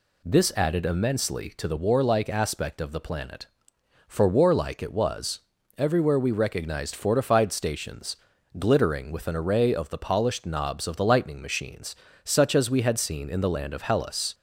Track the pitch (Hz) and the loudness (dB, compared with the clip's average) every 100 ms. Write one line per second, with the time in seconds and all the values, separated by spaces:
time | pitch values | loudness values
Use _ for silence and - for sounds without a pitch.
0 | _ _ 87 139 185 - 82 87 82 87 | _ _ 2 4 4 2 2 2 0 0
1 | 113 139 - 64 - - 82 78 92 127 | 0 0 -4 -6 -8 -8 -6 -2 2 2
2 | 127 110 110 107 110 - 73 - 78 78 | 4 2 0 -2 -2 -2 -6 -4 -6 -6
3 | - 78 65 - - _ _ _ _ _ | -6 -8 -8 -12 -18 _ _ _ _ _
4 | _ - 101 107 180 156 69 - - 98 | _ 2 4 6 4 4 -2 -6 -6 -2
5 | 92 55 - - _ _ _ - 151 175 | -2 -2 -8 -8 _ _ _ -4 0 2
6 | 151 139 127 107 107 95 80 76 73 - | 2 2 2 2 0 0 -4 -4 -6 -4
7 | 101 120 - 113 107 - 80 73 - 57 | 0 0 4 4 4 0 -4 -4 -8 -10
8 | - - _ _ _ 92 98 139 95 71 | -12 -12 _ _ _ -4 2 4 4 0
9 | 65 78 - 82 85 107 120 82 80 - | -6 -6 -4 -2 0 2 2 0 -4 -8
10 | - 95 117 - 85 78 71 - - 82 | 0 2 2 -2 -4 -4 -4 -4 -6 0
11 | 101 127 - 69 - - 67 - - - | 4 4 2 -10 -6 -6 -8 -14 -16 -16
12 | - - - - 139 147 120 131 120 117 | -20 -16 0 2 4 4 2 2 2 0
13 | - 76 71 92 95 78 71 69 - 104 | -4 -6 -4 -2 0 0 -4 -6 -2 -2
14 | - - - - | -2 -6 -6 -6